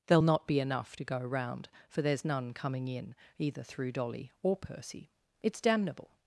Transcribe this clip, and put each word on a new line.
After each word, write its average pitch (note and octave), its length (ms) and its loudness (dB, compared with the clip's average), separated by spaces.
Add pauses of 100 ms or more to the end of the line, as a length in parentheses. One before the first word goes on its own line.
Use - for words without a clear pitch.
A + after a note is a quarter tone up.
There'll E3 160 10
not D#3+ 240 4
be D3 140 4
enough C3 360 -2
to D3+ 100 -10
go C3 140 -2
round, B2 500 -4 (200)
for - 140 -2
there's C#3+ 220 2
none C3 300 -2
coming C3 320 -4
in, B2 300 -8 (200)
either C#3 280 -4
through B2+ 280 -6
Dolly A#2+ 380 -6 (140)
or F#3+ 120 2
Percy. - 540 -12 (320)
It's G#3+ 180 -2
damnable!" G#3+ 520 0 (140)